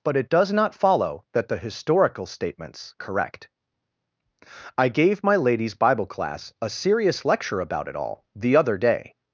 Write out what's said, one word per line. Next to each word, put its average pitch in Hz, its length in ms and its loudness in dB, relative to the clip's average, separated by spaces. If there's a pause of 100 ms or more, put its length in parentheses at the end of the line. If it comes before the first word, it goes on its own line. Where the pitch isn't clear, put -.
'But 123 140 0
it 131 120 -2
does 185 220 4
not 208 220 0
follow 107 600 0
that 117 140 0
the 107 100 -4
historical 113 680 0
statements - 720 -10
correct.'" - 520 -6 (1300)
"I 131 120 4
gave 175 340 2
my 202 120 4
ladies' 117 380 0
Bible 113 320 2
class 76 460 -8 (100)
a 110 80 -4
serious 202 540 0
lecture 139 360 -2
about 78 280 -6
it 71 80 -12
all 62 300 -10 (100)
the 120 200 2
other 127 220 4
day. 113 380 -2 (180)